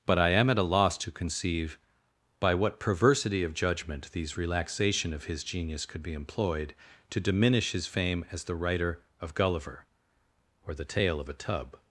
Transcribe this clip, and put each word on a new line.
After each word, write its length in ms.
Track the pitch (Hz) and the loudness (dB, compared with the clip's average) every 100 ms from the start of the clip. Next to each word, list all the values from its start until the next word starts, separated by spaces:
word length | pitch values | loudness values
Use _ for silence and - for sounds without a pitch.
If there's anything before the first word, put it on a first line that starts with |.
But 140 | - 87 | 4 4
I 100 | 87 | 6
am 200 | 95 127 | 6 4
at 80 | 110 | 4
a 60 | |
loss 340 | 90 92 95 - | 4 4 4 2
to 120 | - | -8
conceive 640 | - 85 - 92 82 80 - _ _ _ _ _ _ | -6 -6 -2 -2 -2 -4 -8 _ _ _ _ _ _
by 160 | 98 | 2
what 240 | 90 101 - | 4 0 0
perversity 640 | - 90 123 139 110 98 | -2 6 6 6 0 0
of 100 | 85 | -2
judgment, 580 | 78 92 85 78 71 - | 0 0 0 -4 -8 -6
these 240 | 87 78 | -6 -6
relaxation 800 | - 85 87 82 - 104 98 85 | -4 -2 -2 -2 0 0 0 -2
of 120 | 78 | -6
his 180 | - 78 | -6 -6
genius 420 | - 92 82 76 | -6 -6 -4 -6
could 160 | - - | -8 -8
be 120 | 80 | -8
employed 600 | 76 73 - 98 78 76 - - - _ | -8 -6 -2 0 0 -4 -10 -20 -20 _
to 80 | - | -2
diminish 520 | 90 95 120 120 - | 0 4 4 4 0
his 140 | 92 | -4
fame 400 | - - 90 90 82 | -4 -2 0 -2 -4
as 140 | 85 | -10
the 100 | - | -6
writer 460 | 85 87 90 85 85 _ _ | -4 -2 0 0 -4 _ _
of 160 | 87 | -8
Gulliver, 500 | - 95 85 73 - - _ _ _ _ _ _ _ | 0 2 2 -6 -16 -20 _ _ _ _ _ _ _
or 80 | - | -10
the 120 | 78 | -8
Tale 340 | 82 - 95 78 | -4 0 0 0
of 100 | 71 | -6
a 40 | |
Tub. 440 | 73 - 87 - - _ | -8 -4 -4 -6 -16 _